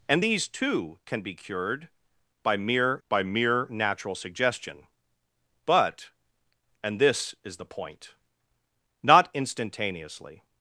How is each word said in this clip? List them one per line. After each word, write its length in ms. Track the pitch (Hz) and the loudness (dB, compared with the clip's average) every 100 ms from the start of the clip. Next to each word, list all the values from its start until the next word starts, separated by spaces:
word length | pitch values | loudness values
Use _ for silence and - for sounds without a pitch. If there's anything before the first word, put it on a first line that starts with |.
| - | 2
And 160 | 151 | 2
these, 260 | 220 208 - | 4 0 -2
too, 500 | - 269 185 82 80 - | -4 -2 -2 -4 -14 -8
can 160 | 117 | -8
be 120 | 98 | -6
cured 540 | 90 - 92 92 135 165 _ _ _ _ _ | -12 -8 -4 -4 -6 -10 _ _ _ _ _
by 140 | 113 101 | -2 0
mere 440 | 104 123 127 131 _ | 0 2 0 -2 _
by 140 | 104 | 0
mere 460 | 95 107 120 123 127 | 0 0 2 0 -2
natural 460 | 110 107 98 104 | -2 -2 -2 -6
suggestion; 720 | 92 95 87 127 - - 73 - _ _ _ _ _ _ _ | -8 -10 0 0 0 -14 -16 -20 _ _ _ _ _ _ _
but 440 | - 175 95 - - _ _ _ _ _ _ _ | 2 2 2 -4 -20 _ _ _ _ _ _ _
and 160 | 107 104 | -6 4
this 360 | 139 113 - - | 4 4 -8 -12
is 140 | 104 87 | -16 -14
the 80 | |
point 480 | - - 78 80 - _ _ _ _ _ _ _ _ _ | -14 -12 -12 -14 -20 _ _ _ _ _ _ _ _ _
not 260 | 127 165 175 | 8 8 8
instantaneously. 1080 | 143 131 - 110 - 101 87 76 - 65 78 _ _ | -4 -4 -4 -8 -4 -6 -6 -12 -16 -18 -20 _ _